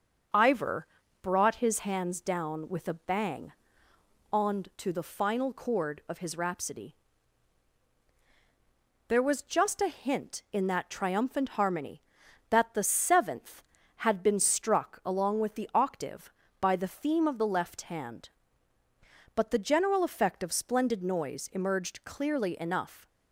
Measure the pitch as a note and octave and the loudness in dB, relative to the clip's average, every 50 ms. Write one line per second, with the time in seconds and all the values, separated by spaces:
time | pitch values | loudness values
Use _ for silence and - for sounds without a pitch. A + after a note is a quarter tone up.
0 | _ _ _ _ _ _ - G#3 A3+ B3+ C#4+ G#3 C#3+ - F2 D#3 E3+ _ _ _ | _ _ _ _ _ _ 4 6 6 6 6 4 0 -4 -4 -4 -6 _ _ _
1 | _ _ _ _ - F#3 F3+ F#3+ G3+ A3+ A3 - B3 A3+ G#3 - - G3+ F#3+ F#3+ | _ _ _ _ -2 0 4 6 4 4 4 2 0 0 0 0 -2 -4 -2 -2
2 | F3+ F3 F3+ F3 _ - F3+ F3 E3 D#3 D#3 D#3 D#3 - F#3 D#3+ - - E3 E3 | -2 -4 -4 -4 _ -4 -2 -2 -2 -4 -6 -6 -6 -6 -6 -6 -4 -6 -8 -6
3 | _ - F#3 G3+ A3 F#3 C3+ A#2+ - - - _ _ _ _ _ _ _ _ _ | _ -4 -2 -2 0 -2 -4 -6 -10 -16 -18 _ _ _ _ _ _ _ _ _
4 | _ _ _ _ _ _ - G#3+ G#3 G#3 G3+ G3+ F3+ - _ - - G3+ E3 F3 | _ _ _ _ _ _ 0 0 2 2 0 -2 -6 -8 _ -6 -6 -4 -4 -4
5 | D#3+ - - - G3+ G3+ A3 A#3+ C4 C4+ A#3 - - B3 A#3 G3 D#3 D3 D3 - | -6 -8 -6 -2 -2 0 0 0 -2 -4 -4 -6 -4 -2 0 0 0 -2 -4 -8
6 | _ - E3+ - F#3 D#3+ D#3+ D#3+ F3 F3 F3+ - - - - B2 G2+ C#3 _ _ | _ -12 -10 -8 -8 -8 -6 -4 -4 -4 -4 -6 -8 -8 -8 -10 -12 -16 _ _
7 | _ _ _ _ _ _ _ _ _ _ _ _ _ _ _ _ _ _ _ _ | _ _ _ _ _ _ _ _ _ _ _ _ _ _ _ _ _ _ _ _
8 | _ _ _ _ _ _ _ _ _ _ _ _ _ _ _ _ _ _ _ _ | _ _ _ _ _ _ _ _ _ _ _ _ _ _ _ _ _ _ _ _
9 | _ _ A3+ A#3+ B3+ C#4+ D4 - - _ - E4 F#4+ - - - G4+ F4 - - | _ _ 2 4 4 4 0 -2 -4 _ 2 2 2 2 2 0 -2 -2 -2 -4
10 | - B3+ C#4 F#3 - - - - _ _ - G#3 F#3+ F#3+ F#3 F3+ - _ - - | -2 -2 -2 -2 -2 -8 -14 -14 _ _ -2 -2 0 0 0 -2 -2 _ -6 -4
11 | G3+ F#3 F#3 G3+ B3 C4 - D4 C4+ - - - G3+ F#3+ F3+ D#3+ C#3 G#2 A2 - | -2 0 0 0 0 0 -2 -2 -4 -2 0 0 0 2 0 -2 -6 -8 -14 -16
12 | _ _ _ _ - - - _ _ _ A3+ A3+ A3+ - - G#3+ F#3+ - - - | _ _ _ _ -20 -20 -20 _ _ _ 4 4 4 4 -2 -2 0 0 0 0
13 | - - F4 F4+ A#3+ E3+ B2+ - _ - - - _ _ _ _ _ _ _ - | 2 4 4 4 4 2 -6 -8 _ -16 -20 -20 _ _ _ _ _ _ _ 0
14 | - A#3 G#3+ F3+ F#3 G#3+ G#3 G3 - - - - - A3+ G#3+ D#3+ C3 - - - | 0 0 0 4 2 2 2 4 2 2 2 0 0 2 2 2 0 -4 -18 -10
15 | _ F3+ F#3+ F#3+ G3 G3+ G#3 A3 A3 G#3 - - G#3 - - - B3+ C#4 - _ | _ -4 -2 0 0 0 2 0 -2 -2 -2 -8 -10 0 4 2 2 2 0 _
16 | C#3+ - - - - - _ _ _ _ _ _ - F#3+ F#3+ F3+ F#3+ F#3 - - | -10 -10 -10 -12 -18 -20 _ _ _ _ _ _ 2 2 2 2 0 -6 -6 -4
17 | - D4 D#4 E4 D#4+ D4+ C4+ G#3+ A3 G#3+ F#3+ F3+ F3 - - - - - E3+ D#3+ | -2 0 2 2 2 0 2 0 0 0 2 0 -2 -2 -10 -16 -12 -8 -8 -8
18 | C3+ A#2+ A#2 - - - _ _ _ _ _ _ _ _ _ _ _ _ _ _ | -6 -8 -10 -14 -18 -20 _ _ _ _ _ _ _ _ _ _ _ _ _ _
19 | _ _ - - - _ _ - A3 - - A#3 G3 - D4 E4 F#4 G4 G4 F#4+ | _ _ -20 -20 -20 _ _ -2 -2 0 -2 -2 2 4 4 4 4 4 2 2
20 | F4+ - - - A3 F3+ - _ F#3 E3 - - - - A#3+ B3+ B3+ B3 A#3+ F#3+ | 0 0 0 0 0 0 0 _ -8 -4 -4 -6 -4 0 0 0 2 2 0 -2
21 | F3+ F3+ F#3 E3+ D3+ B2+ B2 - - - - F#3+ F#3 F#3+ F#3+ F#3+ F3+ - - - | -2 -2 0 0 -2 -4 -6 -8 -12 -8 -6 -2 -2 0 0 -2 -2 -6 -12 -12
22 | _ - - - C#4 D4 D4+ C#4 G#3+ F3+ D#3+ - E3 E3+ F#3 E3 - - - - | _ -16 -6 -4 -2 0 0 0 0 -2 -2 -4 -4 -2 -2 -2 -4 -6 -14 -20
23 | - _ _ _ _ _ | -20 _ _ _ _ _